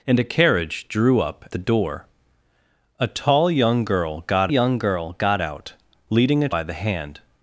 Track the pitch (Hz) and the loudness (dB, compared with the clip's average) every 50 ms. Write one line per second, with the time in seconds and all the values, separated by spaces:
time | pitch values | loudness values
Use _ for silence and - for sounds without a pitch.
0 | _ - 127 120 120 - - - 170 165 117 87 85 80 - - - _ - 107 | _ 2 2 2 2 -2 0 2 2 4 2 0 -2 -4 -10 -14 -12 _ -2 2
1 | 113 131 131 113 82 73 71 _ - - - 92 90 - 113 113 95 78 69 - | 2 4 4 2 0 -2 -6 _ -16 -10 -10 -6 -2 0 0 0 0 -2 -6 -10
2 | - _ _ _ _ _ _ _ _ _ _ _ _ _ _ _ _ _ _ _ | -14 _ _ _ _ _ _ _ _ _ _ _ _ _ _ _ _ _ _ _
3 | 131 107 - - - 143 139 147 165 180 170 139 120 113 120 123 113 101 101 92 | -6 -4 -4 -2 2 2 4 4 4 2 2 2 4 4 2 0 0 0 0 0
4 | 85 80 78 76 - - 98 95 95 90 147 127 120 127 127 117 113 104 92 87 | 0 -2 -6 -8 -4 -2 0 0 2 2 2 0 2 2 0 0 -2 -2 -2 -2
5 | 82 80 90 _ 107 101 101 98 85 78 73 71 - - - _ _ _ _ _ | -6 -10 -8 _ 0 0 0 0 -2 -6 -8 -12 -14 -20 -20 _ _ _ _ _
6 | _ _ 110 113 123 131 147 147 147 135 - 82 80 80 80 80 95 107 95 82 | _ _ 2 2 4 4 2 0 0 0 -2 -4 -4 -6 -8 -6 -4 -4 -4 -4
7 | 76 73 76 - _ _ _ _ | -8 -10 -14 -20 _ _ _ _